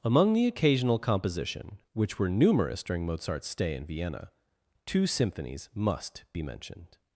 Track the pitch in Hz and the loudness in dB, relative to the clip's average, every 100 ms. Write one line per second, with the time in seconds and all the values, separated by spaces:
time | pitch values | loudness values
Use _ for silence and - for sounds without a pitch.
0 | 117 131 202 220 240 - 156 131 123 117 | 6 6 6 4 2 2 2 4 2 2
1 | - 101 92 87 - - - 104 _ 113 | 2 0 0 -2 -6 -8 -12 -16 _ -2
2 | 107 - 95 95 180 165 76 - - 87 | -2 0 0 4 6 4 2 -4 -4 -4
3 | 85 80 - 78 - - 87 67 78 80 | -2 -4 -4 -6 -8 -4 -2 -2 -6 -6
4 | 87 65 - _ _ _ _ _ - 190 | -6 -6 -12 _ _ _ _ _ -4 0
5 | 190 - 113 - 64 67 - 101 107 80 | 0 0 -2 -2 -8 -10 -12 -2 -2 -2
6 | - - - 85 73 55 - 50 85 _ | -8 -16 -12 -8 -8 -8 -14 -16 -20 _
7 | _ | _